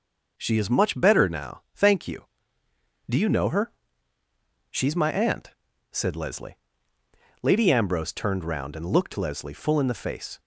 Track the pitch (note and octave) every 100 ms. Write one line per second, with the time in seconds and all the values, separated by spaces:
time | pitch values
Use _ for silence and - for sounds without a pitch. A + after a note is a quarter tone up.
0 | _ _ _ _ - A2 G2 B2+ G#3 C3
1 | F#3 G#3 F#2+ D#2+ C2+ - _ - G3+ G3
2 | - - _ _ _ _ _ _ _ _
3 | - B2+ G#3+ A2+ G#2 E3+ A3+ _ _ _
4 | _ _ _ _ _ _ _ - C3+ E3
5 | D#3 F#3 A3 - - _ _ _ _ -
6 | G2 E2 D2+ - G#1 - _ _ _ _
7 | _ _ _ _ B2 G#3 G#3+ B2+ G2 E2+
8 | D#2+ - G#2+ F#2+ E2 D2+ C2+ D2+ E2+ C#3
9 | - - E2 D2 C#2+ - - D#3 C3 A#2
10 | F2+ B1 - -